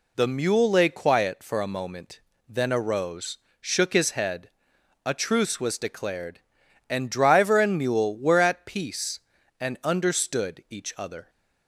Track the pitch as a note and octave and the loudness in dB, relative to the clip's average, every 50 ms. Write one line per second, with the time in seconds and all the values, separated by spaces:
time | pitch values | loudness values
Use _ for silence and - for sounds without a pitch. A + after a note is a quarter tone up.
0 | _ _ _ - B2 B2 C3 C3+ D3+ F3+ G3+ A3+ A#3 A3 G3 F3+ F3 E3 - - | _ _ _ 0 0 0 0 -2 0 2 4 4 4 4 4 4 4 4 0 0
1 | - D#3 C3 A#2+ G#2 F#2 - _ - - - G#2+ G2+ G2 G2 F#2+ F#2 F2+ F2+ F2 | 2 4 4 4 2 0 -4 _ -8 -6 -4 -4 -4 -4 -6 -6 -8 -8 -10 -14
2 | F2+ _ - _ _ _ _ _ _ _ G#2+ B2 B2 B2+ B2+ B2 A2 A2 G#2+ G2+ | -16 _ -20 _ _ _ _ _ _ _ -4 -4 -2 0 0 -2 0 0 -2 -2
3 | F#2 F2 E2+ E2+ - - - _ _ _ _ _ - - - - F3+ F3+ - F3+ | -2 -4 -8 -10 -12 -12 -14 _ _ _ _ _ -6 -2 0 0 0 2 2 2
4 | D#3+ - - C3+ G#2 F#2+ F2+ F2 - - _ _ _ _ _ _ _ _ _ _ | 2 2 -2 -2 -4 -4 -4 -8 -12 -20 _ _ _ _ _ _ _ _ _ _
5 | _ B2+ C#3+ - - - A3+ A#3 G#3+ - - - B2+ A#2 - - A#2+ A2 - - | _ -6 -4 -4 -2 0 0 0 0 0 -2 -4 -4 -4 -4 -4 -6 -8 -8 -6
6 | - G#2 F#2 F2+ F2 F2 F2 _ _ _ _ _ _ _ _ _ _ _ B2+ B2+ | -6 -6 -6 -6 -8 -10 -14 _ _ _ _ _ _ _ _ _ _ _ -4 -4
7 | C3 A#2+ A#2 B2 C3+ C#3 D#3 F#3 G3+ G3 G#3+ G#3+ G#3+ G#3 G3 D#3+ C3+ B2+ A#2 A2+ | -4 -4 0 2 6 6 6 6 6 4 4 2 2 2 0 0 0 2 2 2
8 | A2 G#2+ G#2 A2+ B2+ D#3 E3+ F3 F3 F3 F3+ _ _ - - G#3 E3+ A2 - - | 2 0 -2 -2 2 2 4 4 4 2 0 _ _ -10 -8 -6 -6 -6 -6 -8
9 | - - - - _ _ _ _ _ _ _ _ B2+ C3 B2 - - D3+ F3 F#3 | -8 -8 -8 -12 _ _ _ _ _ _ _ _ -6 -6 -6 -4 -2 -2 -2 2
10 | F3 F3+ F3 - - - - B2 G2+ F2+ D#2+ - _ _ A2+ G2+ - - - - | 0 0 0 0 -4 -2 -2 -2 -2 -2 -6 -12 _ _ -14 -12 -12 -12 -10 -10
11 | G2+ F2 F2 E2 E2+ _ _ _ _ _ _ _ _ | -12 -10 -12 -14 -16 _ _ _ _ _ _ _ _